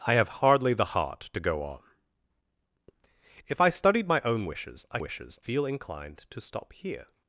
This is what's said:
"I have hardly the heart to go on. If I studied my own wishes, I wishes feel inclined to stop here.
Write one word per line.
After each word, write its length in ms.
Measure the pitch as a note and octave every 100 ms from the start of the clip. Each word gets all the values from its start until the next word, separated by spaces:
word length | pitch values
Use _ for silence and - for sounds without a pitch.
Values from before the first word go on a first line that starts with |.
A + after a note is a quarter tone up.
| -
"I 60 |
have 160 | A#2+ G#2+
hardly 440 | - C3+ C#3 B2+
the 120 | A#2
heart 440 | G#2+ F#2+ C#2+ D2 -
to 60 | F2+
go 240 | E2+ D#2
on. 180 | D2 C#2 _ _ _ _ _ _ _ _ _ _ - _ _ _ _ - -
If 120 | C#3+
I 100 | F3+
studied 380 | - G3 A3+ F#3
my 140 | D#3+
own 240 | A#2+ A#2
wishes, 400 | F#2 C#2+ - B1+ -
I 80 | -
wishes 400 | C#2 - B1 -
feel 240 | - C3 C#3
inclined 600 | C3+ - D2+ D2 D2 -
to 100 | -
stop 320 | - A2 -
here. 340 | - F#3+ - - _